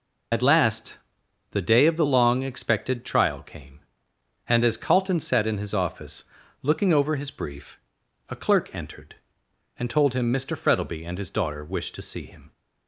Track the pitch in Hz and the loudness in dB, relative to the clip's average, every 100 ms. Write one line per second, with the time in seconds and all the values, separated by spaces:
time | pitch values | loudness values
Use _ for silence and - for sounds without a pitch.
0 | _ _ _ 117 127 160 120 - - - | _ _ _ 0 4 4 4 0 -12 -18
1 | _ _ _ _ _ 101 90 113 151 160 | _ _ _ _ _ -4 4 4 4 2
2 | 147 131 120 127 131 131 - 110 - 120 | 2 4 4 2 -4 -6 -2 -2 0 -4
3 | - 123 87 71 - 76 69 67 _ _ | 0 2 2 -2 -10 -14 -14 -20 _ _
4 | _ _ _ _ - 120 117 110 - 180 | _ _ _ _ -2 2 2 0 2 2
5 | 190 175 - 123 107 101 104 101 87 - | 2 -2 0 0 0 -2 -2 -2 -2 -4
6 | 73 - - - _ _ 131 160 196 151 | -12 -12 -14 -20 _ _ -2 2 2 2
7 | 143 143 143 - 80 71 - - _ _ | 2 -4 -6 -6 -6 -6 -14 -20 _ _
8 | _ _ _ 123 - 196 - 87 76 - | _ _ _ -6 2 2 0 -8 -8 -12
9 | 73 - _ _ _ _ _ _ 123 151 | -18 -20 _ _ _ _ _ _ 0 2
10 | 143 123 120 131 - 160 156 104 78 82 | 2 2 0 0 -2 -2 0 2 0 -4
11 | 82 90 95 110 80 73 76 90 - - | -6 -6 -4 -2 -2 -4 -4 -4 -4 -8
12 | - - 73 78 71 _ _ _ | -8 -8 -10 -16 -20 _ _ _